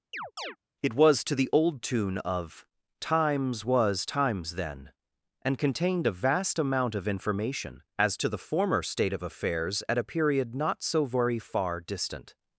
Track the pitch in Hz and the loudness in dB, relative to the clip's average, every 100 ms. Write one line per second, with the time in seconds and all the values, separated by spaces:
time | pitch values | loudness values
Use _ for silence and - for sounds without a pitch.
0 | _ 1077 - - - - _ _ 131 113 | _ -14 -12 -10 -12 -12 _ _ -2 6
1 | 156 143 - 131 131 151 165 143 - 123 | 6 6 0 0 4 4 2 -2 -2 0
2 | 98 95 - 92 82 - - _ _ _ | 0 -2 -2 -4 -4 -14 -20 _ _ _
3 | - 160 156 143 131 117 110 127 110 95 | -2 2 2 2 0 -2 2 4 4 0
4 | - 143 135 101 82 90 80 69 69 _ | -2 0 0 0 -4 -6 -6 -8 -14 _
5 | _ _ _ _ 131 135 143 127 180 185 | _ _ _ _ -4 0 0 2 0 2
6 | 131 90 131 160 190 - 139 135 123 104 | 0 0 0 0 0 -2 0 0 0 -2
7 | 92 98 - 101 113 139 73 62 _ - | -2 -2 0 0 -2 -4 -10 -14 _ 0
8 | 104 - 123 95 - 160 202 107 - - | 0 2 -2 -2 -2 0 2 0 0 0
9 | 98 90 87 - 98 82 82 104 - 120 | 0 0 -6 -4 -2 0 -2 -4 -2 -2
10 | 117 165 151 139 120 123 156 - - 160 | -2 0 2 2 0 -2 -2 -2 -2 0
11 | 139 123 120 117 - 107 92 87 82 95 | 2 2 2 0 -2 -2 0 -4 -4 -6
12 | - 71 - _ _ | -4 -8 -12 _ _